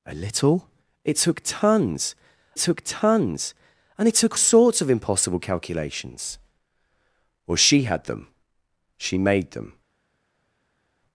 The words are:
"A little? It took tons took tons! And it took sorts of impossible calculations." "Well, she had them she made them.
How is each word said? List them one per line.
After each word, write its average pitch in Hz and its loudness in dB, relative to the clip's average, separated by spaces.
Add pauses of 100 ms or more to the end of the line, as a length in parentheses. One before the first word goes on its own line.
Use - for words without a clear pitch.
"A 65 -14
little? 131 0 (360)
It - -2
took - 0
tons 190 0 (440)
took - -2
tons! 190 -2 (420)
And 214 2
it 220 4
took - 0
sorts 233 4
of 147 -2
impossible 101 0
calculations." 80 -8 (1080)
"Well, 85 0
she 143 4
had 90 -4
them 53 -10 (680)
she - -6
made 98 0
them. 53 -14 (1400)